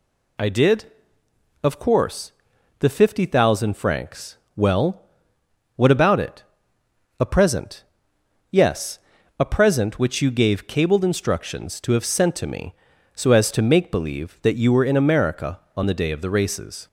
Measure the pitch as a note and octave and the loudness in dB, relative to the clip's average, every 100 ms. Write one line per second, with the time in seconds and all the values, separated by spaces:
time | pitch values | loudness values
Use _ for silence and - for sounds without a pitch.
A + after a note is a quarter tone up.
0 | _ _ _ - G#2 G2+ D#3+ A3 - _ | _ _ _ -6 -2 2 2 2 -4 _
1 | _ _ _ _ _ _ D3 - - G#3+ | _ _ _ _ _ _ -6 -4 0 0
2 | F#2+ - - _ _ _ _ _ C#3+ - | 0 -8 -16 _ _ _ _ _ -2 2
3 | G#3 - F#3 C3 A2+ G2+ A2 G2 G#2 C#2+ | 2 2 -2 2 2 2 -2 -4 -4 -4
4 | C2 - - - _ - G2+ F#2+ D#3+ F#3+ | -8 -16 -20 -20 _ 0 2 2 0 -4
5 | _ _ _ _ _ _ _ - C3 C3 | _ _ _ _ _ _ _ 2 4 4
6 | F3+ E3+ D#2 - _ _ _ _ _ _ | 4 2 -2 -10 _ _ _ _ _ _
7 | _ _ B2+ F3+ F#3+ G2+ - - _ _ | _ _ -2 2 2 0 -8 -20 _ _
8 | _ _ _ _ _ F#3 B2 C#2 - - | _ _ _ _ _ 2 2 0 -12 -14
9 | _ _ _ - C#3 - G#3+ C#3+ G#2 - | _ _ _ -6 -4 2 2 2 -4 -2
10 | B2 - C3+ A#2+ A2+ G2 - D3 E3+ G3 | -4 0 -2 2 2 0 -4 -2 0 2
11 | F#3 E3 - E2 - C2 A#1+ - - A#2 | 0 -2 -4 -4 -6 -12 -12 -8 -2 -2
12 | - - F3 E3 D2+ G#1+ G1+ _ _ _ | -2 0 0 -2 -8 -8 -12 _ _ _
13 | _ - C3 A#2 G#2 - A2 E3 F3 F#2+ | _ -4 4 4 4 0 2 2 0 -6
14 | D#2+ C#2 E2 _ A2+ A#2 A#2+ B2 B2+ C#3 | -4 -6 -10 _ -2 0 2 2 2 2
15 | C#3+ D#3 E2+ - D2 F2+ _ - G2 F#2 | 2 0 -2 -4 -10 -10 _ -4 -4 -2
16 | E2 D2+ F#2 G#2 G2 - G1+ - - | -4 -4 -2 -2 -2 -6 -12 -18 -18